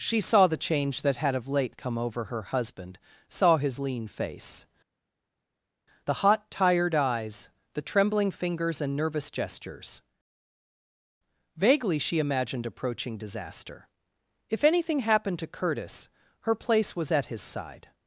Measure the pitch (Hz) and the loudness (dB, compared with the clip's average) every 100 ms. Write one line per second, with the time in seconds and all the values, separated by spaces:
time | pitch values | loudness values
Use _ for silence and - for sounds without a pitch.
0 | - 226 - 214 185 156 - 147 139 135 | 0 0 4 6 6 4 0 0 0 0
1 | 143 127 135 127 123 139 127 - 127 117 | 0 2 0 0 0 0 0 -4 -4 -2
2 | 120 113 107 120 101 131 117 - 90 92 | -2 -4 -4 -6 -2 -2 -2 -8 -12 -14
3 | _ - _ - 180 160 139 120 139 123 | _ -20 _ 2 4 6 2 -2 -4 -4
4 | 110 - 95 76 - - - _ _ _ | -6 -4 -4 -4 -14 -16 -18 _ _ _
5 | _ _ _ _ _ _ _ _ _ _ | _ _ _ _ _ _ _ _ _ _
6 | - - 202 214 _ - 185 180 175 156 | -4 2 4 4 _ 2 4 4 2 2
7 | 135 120 110 104 - _ _ - - 202 | 2 0 -4 -10 -18 _ _ -8 0 2
8 | 202 208 202 - 180 170 165 156 139 139 | 4 2 0 0 -4 0 -2 -2 -2 0
9 | 156 151 - - 98 - 92 76 - - | -2 -2 -4 -6 -6 -6 -12 -12 -14 -16
10 | _ _ _ _ _ _ _ _ _ _ | _ _ _ _ _ _ _ _ _ _
11 | _ _ _ _ _ - 202 285 240 151 | _ _ _ _ _ 2 4 4 2 0
12 | - 165 147 135 123 127 117 - 127 117 | 0 0 0 0 0 -2 -6 -4 -6 -4
13 | 127 110 104 104 82 - - 71 _ _ | -8 -8 -8 -8 -8 -12 -14 -16 _ _
14 | _ _ _ _ _ 220 302 349 330 302 | _ _ _ _ _ 2 4 4 0 -2
15 | 220 214 208 175 160 - 180 127 87 - | 2 2 0 -4 -6 -4 -2 -2 -6 -12
16 | - _ _ _ - 220 - 220 214 - | -16 _ _ _ -2 -2 2 2 2 -4
17 | 156 151 - 113 - - 78 67 - _ | 0 0 0 -8 -8 -10 -10 -14 -20 _